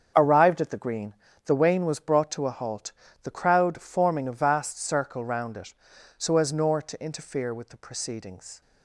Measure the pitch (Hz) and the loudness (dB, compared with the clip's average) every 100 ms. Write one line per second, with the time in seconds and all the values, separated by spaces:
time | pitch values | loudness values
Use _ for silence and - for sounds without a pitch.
0 | _ - 147 147 175 170 151 113 127 113 | _ 2 6 6 6 4 -6 -4 -6 -6
1 | 104 _ _ _ - 139 165 185 175 147 | -8 _ _ _ -2 2 4 2 -2 -4
2 | - 151 151 - 135 120 120 107 - _ | 2 2 2 -4 -6 -4 -8 -8 -12 _
3 | - _ - - 180 180 180 165 - - | -20 _ -14 -2 4 4 4 -2 -8 0
4 | 180 156 131 120 143 147 - - - 147 | 2 0 -4 0 2 2 -2 -10 -2 -2
5 | 135 127 120 120 117 107 90 _ _ - | -2 -8 -6 -6 -6 -10 -16 _ _ -20
6 | - _ - 160 147 151 156 156 - - | -20 _ 0 2 2 0 0 0 -4 -12
7 | 160 151 - 143 123 117 120 - - 123 | -10 -12 -8 -6 -6 -8 -12 -20 -14 -10
8 | - 113 98 90 - - _ _ | -8 -10 -12 -16 -18 -20 _ _